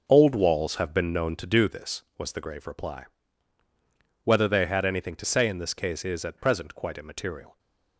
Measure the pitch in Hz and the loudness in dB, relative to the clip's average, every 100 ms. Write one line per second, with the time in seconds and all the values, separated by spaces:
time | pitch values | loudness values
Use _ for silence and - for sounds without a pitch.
0 | - 139 151 117 90 76 78 - 82 80 | 8 8 8 6 4 4 -2 -2 0 0
1 | 87 85 82 82 90 113 104 - - - | 0 -2 -2 -4 0 2 2 -2 -12 -12
2 | _ - 78 - 76 73 71 71 - 67 | _ -12 -10 -8 -10 -10 -12 -10 -10 -10
3 | 65 _ _ _ _ _ _ _ _ _ | -16 _ _ _ _ _ _ _ _ _
4 | _ _ - 110 107 98 87 95 95 92 | _ _ 2 2 4 2 2 0 0 -2
5 | 87 80 - 127 117 92 85 - 92 80 | -6 -8 -4 0 0 -2 -8 -6 -6 -6
6 | 95 85 85 - 135 98 82 - 87 78 | -6 -6 -8 -4 -2 -2 -6 -10 -10 -10
7 | 78 - 95 78 - _ _ _ _ | -14 -10 -8 -10 -16 _ _ _ _